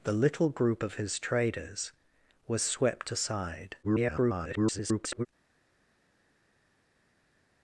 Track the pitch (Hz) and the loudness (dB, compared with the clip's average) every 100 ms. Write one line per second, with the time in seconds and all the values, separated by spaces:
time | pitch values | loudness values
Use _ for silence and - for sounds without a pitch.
0 | - 107 143 - 165 - 120 110 107 - | 0 4 2 4 0 4 2 2 -4 -4
1 | 104 - - 120 117 - 71 101 - _ | -4 -4 -2 0 0 -2 -10 -10 -10 _
2 | _ _ _ _ - 113 - - 127 - | _ _ _ _ -4 -2 -2 2 2 2
3 | - 113 - 107 87 78 95 - 101 110 | -6 -4 -2 -2 -2 -8 -12 -6 0 2
4 | 120 123 123 92 113 - 107 - 104 107 | 2 2 2 2 -2 0 0 0 -2 -2
5 | - - 120 _ _ _ _ _ _ _ | -2 -6 -8 _ _ _ _ _ _ _
6 | _ _ _ _ _ _ _ _ _ _ | _ _ _ _ _ _ _ _ _ _
7 | _ _ _ _ _ _ | _ _ _ _ _ _